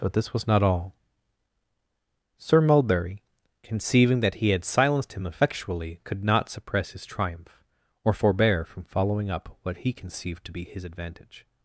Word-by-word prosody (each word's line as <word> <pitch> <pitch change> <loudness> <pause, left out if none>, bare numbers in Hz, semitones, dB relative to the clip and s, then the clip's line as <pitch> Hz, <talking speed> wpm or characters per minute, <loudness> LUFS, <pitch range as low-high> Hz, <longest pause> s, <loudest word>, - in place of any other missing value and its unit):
But 95 -1 -2
this 110 0 -1
was 115 -1 -3
not 105 -2 +4
all. 95 -1 0 1.4
Sir 160 - +4
Mulberry, 110 - +3 0.4
conceiving 125 +3 +3
that 100 -4 +1
he 110 -1 +1
had 95 -3 +1
silenced 135 +3 +2
him 95 -2 -7
effectually, 85 0 -3
could 100 -1 -8
not 105 +2 +2
suppress - - -4
his - - -13
triumph, 85 -4 -7 0.4
or 110 - +4
forbear 100 -3 +3
from 90 +1 -15
following 100 +3 -2
up 95 - -8
what 90 0 -6
he 130 - -2
conceived 90 -4 -10
to - - -13
be 85 - -9
his 95 +1 -12
advantage. 85 -1 -13
100 Hz, 160 wpm, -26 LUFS, 90-110 Hz, 1.4 s, not